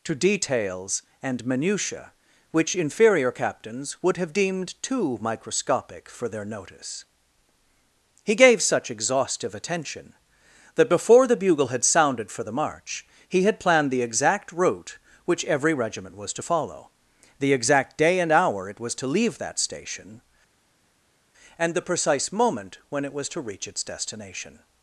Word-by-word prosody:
To 165 - -4
details 100 - -1 0.2
and 125 -3 -6
minutiae 155 +10 -2 0.4
which 160 +4 +1
inferior 180 - +4
captains 125 +4 -7
would 180 0 +1
have 180 -4 -5
deemed 190 -2 -2
too 225 - -3
microscopic 115 0 -4
for - - -7
their 105 -2 -9
notice, 105 -4 -12 1.2
he 210 - +1
gave 245 0 +8
such - - +2
exhaustive 125 +2 -2
attention 145 +6 -8 0.6
that 160 - +4
before 230 +10 +7
the 240 -1 +3
bugle 170 -9 +2
had 125 0 0
sounded 135 - +4
for - - -7
the - - -11
march - - -6 0.2
he 185 0 +2
had 215 +2 +2
planned 155 -6 +3
the 130 -1 0
exact 120 - +1
route 170 - -1 0.3
which 175 -1 0
every 155 +2 +1
regiment 100 - -6
was 100 -1 -7
to - - -10
follow, - - -4 0.5
the 140 0 +3
exact 135 +1 +3
day 170 +4 +4
and 170 -2 -1
hour 125 - +3
it 105 - -14
was 120 0 -5
to 130 - -6
leave 215 - 0
that - - -8
station, - - -5 1.4
and 165 +1 0
the 180 - -1
precise 170 -4 0
moment 205 - -1
when 140 -1 -4
it 140 - -9
was 140 -3 -5
to - - -8
reach - - -9
its - - -5
destination. 100 -5 -10
145 Hz, 150 wpm, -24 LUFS, 120-185 Hz, 1.4 s, gave